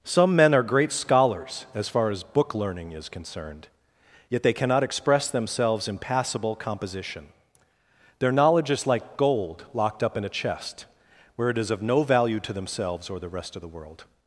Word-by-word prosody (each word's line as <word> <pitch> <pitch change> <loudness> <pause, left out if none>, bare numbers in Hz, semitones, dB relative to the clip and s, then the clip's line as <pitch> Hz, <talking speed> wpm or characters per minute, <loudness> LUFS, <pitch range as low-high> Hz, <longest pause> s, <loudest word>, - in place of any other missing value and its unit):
Some 180 0 +4
men 155 -2 +8
are 130 -2 +6
great 135 +6 +2
scholars 130 -1 +1
as 105 0 -3
far 115 -1 +1
as 100 -3 -6
book 145 +5 0
learning 90 -5 -5
is 80 0 -12
concerned, 80 -3 -13 0.6
yet 125 0 -3
they - - +5
cannot 130 +2 +1
express 140 +2 +1
themselves 115 -4 -1
in 100 -2 -7
passable 125 -3 -2
composition. 95 -7 -8 0.9
Their 125 - +3
knowledge 150 +3 +4
is 140 - -1
like 120 -4 -1
gold 105 - 0
locked 110 -1 -2
up 115 - -1
in - - -3
a 100 - -5
chest - - -6 0.5
where 120 +1 -1
it 120 - -2
is 110 0 -2
of 105 -2 -3
no 125 +7 +2
value 120 -5 +2
to 110 - -7
themselves 90 -2 -6
or 95 -2 -8
the 90 - -10
rest 90 +1 -10
of 95 - -12
the 85 - -14
world. 80 -1 -17
110 Hz, 185 wpm, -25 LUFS, 95-130 Hz, 0.9 s, men